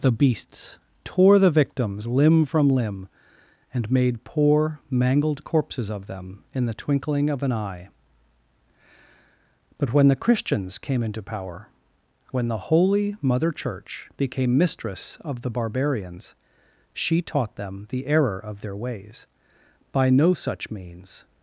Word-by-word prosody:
The 130 - +4
beasts 120 0 -1 0.2
tore 195 +2 +6
the 190 -2 +6
victims 120 -8 0
limb 155 +5 +5
from 145 -3 +3
limb 105 -7 -2 0.6
and 120 -3 -4
made 125 -2 +2
poor 150 +2 +2
mangled 140 +4 +1
corpses 135 -8 -2
of 100 -2 -8
them 95 +1 -11 0.2
in 130 -2 0
the 115 - -3
twinkling 145 +4 -1
of 145 -2 -3
an 130 -2 +1
eye. 100 -4 -6 1.9
But 135 -4 -2
when 140 -1 +7
the 135 - +6
Christians 100 - 0
came 125 +2 -2
into 110 0 -5
power, 95 -4 -9 0.6
when 125 -2 -1
the 110 -4 -5
holy 200 +5 +3
Mother 135 +5 +1
Church - - -8
became 130 -2 0
mistress 150 - -2
of 135 -6 -6
the 125 - -4
barbarians, 115 -5 -3 0.6
she 165 +1 +1
taught 145 -10 -3
them 100 0 -9
the 130 +1 -5
error 145 -10 +2
of 105 0 -11
their 100 -2 -8
ways 110 -2 -9 0.6
by 130 -1 +2
no 145 +8 +6
such 155 - -5
means. 90 -2 -12
125 Hz, 140 wpm, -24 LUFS, 105-145 Hz, 1.9 s, when